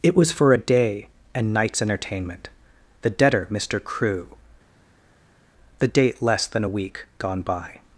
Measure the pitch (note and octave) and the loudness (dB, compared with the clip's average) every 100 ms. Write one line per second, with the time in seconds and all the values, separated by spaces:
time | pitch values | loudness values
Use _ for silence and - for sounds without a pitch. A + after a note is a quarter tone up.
0 | E3+ F3 E3 - C#3+ B2 - B2 A#2 G2+ | 4 4 2 4 4 4 4 2 2 -4
1 | - _ _ B2+ A2 G#2+ A2 - G#2+ G2+ | -12 _ _ -4 0 0 0 -2 -2 -2
2 | - F#2+ F2+ F2+ - _ _ _ _ _ | -4 -8 -8 -10 -18 _ _ _ _ _
3 | A#2+ G2+ - G2+ E2+ G#2 - G#2 - - | -6 2 2 2 -2 -6 -4 -6 -6 -4
4 | A2+ F#2 - - _ - _ _ _ _ | -2 -2 -8 -20 _ -20 _ _ _ _
5 | _ _ _ _ _ _ _ _ B2+ C#3+ | _ _ _ _ _ _ _ _ 0 2
6 | B2+ - A#2 G#2+ - A2+ G2+ G#2 G2 - | 2 0 -2 0 -2 -4 -4 -4 -8 -12
7 | - _ F#2+ F#2 F2+ F2+ - - _ | -20 _ -6 -6 -6 -6 -8 -20 _